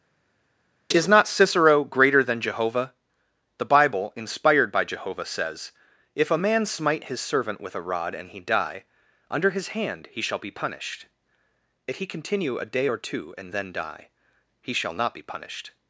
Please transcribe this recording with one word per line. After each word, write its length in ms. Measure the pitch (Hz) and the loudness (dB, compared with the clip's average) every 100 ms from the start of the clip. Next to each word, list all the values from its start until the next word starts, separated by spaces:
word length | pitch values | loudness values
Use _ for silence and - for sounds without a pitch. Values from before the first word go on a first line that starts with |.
| _ _ _ _ _ _ _ _ _ | _ _ _ _ _ _ _ _ _
Is 140 | 170 160 | 2 6
not 180 | 214 - | 4 4
Cicero 600 | - 190 185 160 147 131 | 4 4 6 6 6 2
greater 360 | 127 131 139 | 4 6 6
than 200 | 123 117 | 4 -2
Jehovah? 500 | 110 101 113 123 131 _ _ _ _ _ _ - | -4 0 0 0 -4 _ _ _ _ _ _ -8
The 40 | 113 | 4
bible, 460 | 143 147 101 104 | 6 6 2 -4
inspired 580 | - 110 - 156 151 110 | -8 -10 2 4 4 4
by 120 | 98 | 0
Jehovah, 400 | 90 90 98 87 | -2 -4 -6 -6
says: 480 | 85 - 82 78 - _ _ _ _ - | -6 -4 -6 -6 -16 _ _ _ _ -2
"If 140 | 151 | 0
a 80 | 160 | 2
man 280 | 196 220 208 | 2 0 -2
smite 400 | - 151 156 - | -2 -2 -2 -4
his 160 | 127 | -8
servant 400 | - 147 110 101 | -2 -2 -2 -6
with 140 | 95 98 | -8 -8
a 40 | |
rod 340 | 87 90 85 | -4 -4 -4
and 160 | 87 90 | -8 -12
he 100 | 101 | -14
die 420 | 90 110 80 90 _ _ _ _ _ | 0 0 0 -8 _ _ _ _ _
under 220 | 143 190 | -2 0
his 180 | 185 175 | -2 -8
hand 400 | 214 202 82 - | -6 -6 -6 -10
he 100 | - | -8
shall 200 | - 98 | -6 -6
be 100 | 104 | -8
punished. 560 | - 143 73 - - - _ _ _ _ _ _ _ - | -8 -8 -8 -12 -12 -18 _ _ _ _ _ _ _ -10
If 120 | - | -8
he 100 | 185 | -6
continue 500 | 170 - 202 156 117 | -8 -4 -2 -2 -4
a 80 | 101 | -4
day 220 | 131 135 | -2 0
or 100 | 113 | -2
two 380 | - 127 78 95 | -6 -8 -8 -14
and 160 | 92 | -8
then 220 | 101 95 | -6 -6
die, 380 | 90 80 76 - _ _ _ _ _ | -8 -8 -12 -20 _ _ _ _ _
he 120 | - | -6
shall 200 | 120 95 | -4 -4
not 220 | 85 117 - | -2 -4 -4
be 80 | |
punished." 480 | - - - - - _ | -14 -14 -12 -14 -16 _